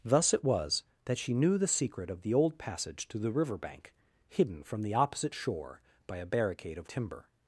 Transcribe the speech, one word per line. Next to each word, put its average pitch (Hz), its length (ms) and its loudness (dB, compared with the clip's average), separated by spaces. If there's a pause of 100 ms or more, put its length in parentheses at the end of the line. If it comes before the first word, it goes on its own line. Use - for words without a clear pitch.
Thus 135 300 4
it - 100 0
was 92 400 0 (220)
that 123 140 -2
she - 140 -2
knew 160 240 4
the 190 100 2
secret - 420 -2
of 92 120 -6
the 107 120 0
old 160 240 4
passage - 520 -8
to 113 100 -6
the 110 120 0
river 131 260 0
bank, - 360 -12 (340)
hidden 95 360 0
from 107 180 -4
the 104 120 -2
opposite 139 400 2
shore 73 480 -6 (260)
by 92 100 -8
a 87 80 -6
barricade 90 520 0
of 85 120 -12
timber. - 420 -6 (180)